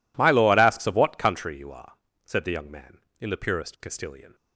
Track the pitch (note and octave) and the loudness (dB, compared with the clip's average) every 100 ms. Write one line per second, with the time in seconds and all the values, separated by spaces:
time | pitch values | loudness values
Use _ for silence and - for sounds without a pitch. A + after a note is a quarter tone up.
0 | _ - D3 C3 A2 G2+ A2+ - A2+ G2 | _ 0 2 4 6 6 6 4 -4 0
1 | D3+ - A2 F2 F2 C#2 C#2 B1+ - _ | -2 0 -2 -2 -10 -12 -16 -18 -20 _
2 | _ _ _ G#2 F#2 E2 D2 D2 B1+ _ | _ _ _ -6 -4 -8 -10 -20 -20 _
3 | _ _ A2 F#2 - F2 D2+ _ - - | _ _ -8 -6 -4 -6 -8 _ -16 -14
4 | E2+ C#2 B1+ _ _ | -14 -16 -20 _ _